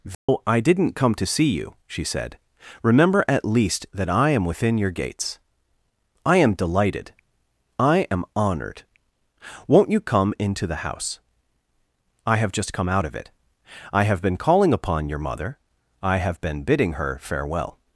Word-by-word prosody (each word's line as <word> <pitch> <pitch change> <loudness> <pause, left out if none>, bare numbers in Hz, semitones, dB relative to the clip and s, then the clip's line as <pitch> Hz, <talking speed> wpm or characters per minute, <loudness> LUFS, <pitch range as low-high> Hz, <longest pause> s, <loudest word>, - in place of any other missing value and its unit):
"Though 100 +7 -2
I 115 +1 +3
didn't 175 +6 +3
come 125 -4 +2
to 95 - -3
see 150 +6 +3
you," - - -6
she - - -7
said, - - -5 0.4
"remember 170 +13 +5
at 135 -1 +1
least 105 -5 +1
that - - -4
I 150 +3 +3
am 125 -11 +2
within 110 +7 0
your 100 -2 0
gates." 65 -8 -6 0.9
"I 180 +3 +5
am 135 - +5
delighted, 95 +1 -1 0.7
I - - +3
am 90 -2 -2
honored! 100 -7 -2 0.9
Won't 195 +8 +6
you 215 0 +2
come 105 - +1
into 100 -1 -2
the - - -6
house?" - - -6 1.1
"I 115 0 +3
have 110 -3 0
just 95 -1 -4
come 95 -2 -2
out 95 +1 +1
of - - -10
it. - - -11 0.6
I 100 0 +4
have 105 -4 0
been 95 -2 0
calling 180 - +4
upon 80 -5 -2
your 75 0 -6
mother. 75 - -7 0.4
I 95 0 +1
have 90 -2 -4
been 75 -5 -6
bidding - - +2
her 65 -1 -5
farewell." 75 +4 -5
100 Hz, 165 wpm, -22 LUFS, 90-125 Hz, 1.1 s, Won't